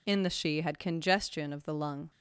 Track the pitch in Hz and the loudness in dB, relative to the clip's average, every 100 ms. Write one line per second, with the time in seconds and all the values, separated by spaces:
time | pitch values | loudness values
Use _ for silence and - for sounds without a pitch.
0 | - 202 185 - 165 151 165 147 180 165 | 2 2 2 2 0 2 0 -2 -2 0
1 | 185 196 - - 147 143 151 151 147 143 | 2 2 2 -4 -6 -6 -4 -2 -2 -4
2 | 160 _ | -10 _